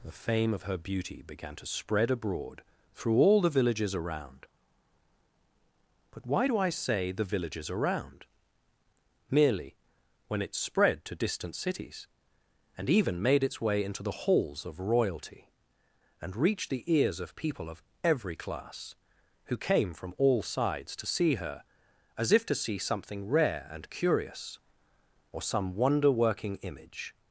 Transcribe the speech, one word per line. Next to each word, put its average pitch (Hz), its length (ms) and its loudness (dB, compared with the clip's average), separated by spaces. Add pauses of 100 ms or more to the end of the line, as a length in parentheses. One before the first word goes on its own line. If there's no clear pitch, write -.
The 80 80 -10
fame 113 420 0
of 98 100 -4
her 95 140 -2
beauty 90 440 -4
began 73 360 -12
to - 80 -16
spread 107 440 0
abroad 98 540 -2 (300)
through 113 240 2
all 196 240 8
the 175 100 2
villages 117 440 2
around 78 520 -6 (1700)
but - 120 -14
why 147 200 2
do 269 140 2
I 190 140 2
say 95 400 0
the 101 120 -2
villages 90 460 -2
around, 117 560 -4 (1040)
merely, 120 460 4 (520)
when 101 140 -2
it - 140 -4
spread 165 500 2
to - 100 -8
distant 92 400 -4
cities, - 520 -6 (680)
and 98 140 -4
even 92 320 4
made 135 220 4
its - 180 -4
way 104 220 2
into 101 180 -6
the 101 240 -4
halls 95 400 2
of 82 140 -8
royalty 98 720 0 (680)
and 90 160 -6
reached 180 360 0
the 127 180 -4
ears 127 320 2
of 90 160 -8
people 95 340 -4
of 80 140 -12 (220)
every 110 320 0
class, - 580 -8 (520)
who 120 100 -2
came 117 360 0
from 90 240 -10
all 131 260 4
sides 82 520 -2
to - 120 -10
see 160 280 2
her 76 280 -6 (540)
as 117 140 0
if 226 140 6
to 147 100 -2
see 101 240 -4
something 101 480 -6
rare 104 420 2
and 78 200 -12
curious, - 680 -2 (760)
or 80 100 -6
some 95 320 -2
wonder 143 380 4
working 110 460 0
image? - 580 -10 (140)